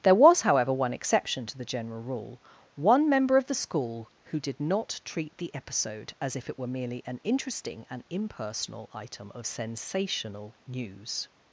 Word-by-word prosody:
There 190 -1 +9
was, 320 - +11
however, 135 - +5
one 130 -2 0
exception 130 -3 +1
to 105 - -8
the 125 - -8
general 115 -2 -6
rule, 120 0 -8 0.4
one 240 - +6
member 265 -1 +6
of 265 -1 +3
the 280 - -1
school 115 - -3 0.2
who 155 - -4
did 140 -1 -6
not 190 +9 -1
treat 155 -3 -6
the 170 - -7
episode 110 -5 -3
as 135 -1 -3
if 130 - -8
it - - -7
were 130 -1 -6
merely 125 -1 -5
an 125 0 -7
interesting 235 - -3
and 125 -1 -10
impersonal 170 - -5
item 100 0 -12
of 120 -3 -6
sensational 110 - -4
news. 115 -5 -6
130 Hz, 170 wpm, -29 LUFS, 115-190 Hz, 0.4 s, was